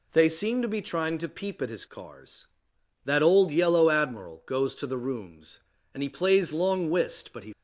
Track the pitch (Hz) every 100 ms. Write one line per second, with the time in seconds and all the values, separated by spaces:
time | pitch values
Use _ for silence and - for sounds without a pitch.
0 | _ 156 165 160 214 247 233 214 - 170
1 | 160 165 160 - 202 196 120 110 - -
2 | 85 135 135 - - _ _ _ _ _
3 | 139 147 156 196 180 147 175 170 160 151
4 | 143 113 90 80 - 131 135 - 135 127
5 | 127 123 92 80 78 - _ _ _ 139
6 | 139 - 185 196 165 156 185 185 165 175
7 | 131 - - 117 104 -